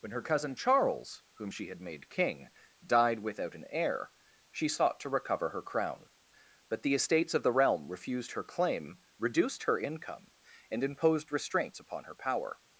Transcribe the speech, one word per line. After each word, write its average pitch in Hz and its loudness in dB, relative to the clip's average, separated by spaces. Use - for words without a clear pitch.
When 107 -10
her 120 -4
cousin 143 0
Charles, 131 2
whom 101 -6
she 92 -8
had 90 -12
made 80 -10
king, 90 -2
died 120 6
without 101 -4
an 80 -14
heir 147 -2
she - -2
sought - 2
to 139 -8
recover 92 0
her 90 -6
crown; - -4
but - -6
the 139 2
estates 160 2
of 139 2
the 123 4
realm 117 4
refused 120 -6
her 104 -6
claim, 98 -2
reduced 135 0
her - 2
income, 143 -8
and 123 0
imposed 147 2
restraints 147 -2
upon 76 -10
her 82 -14
power. 87 -4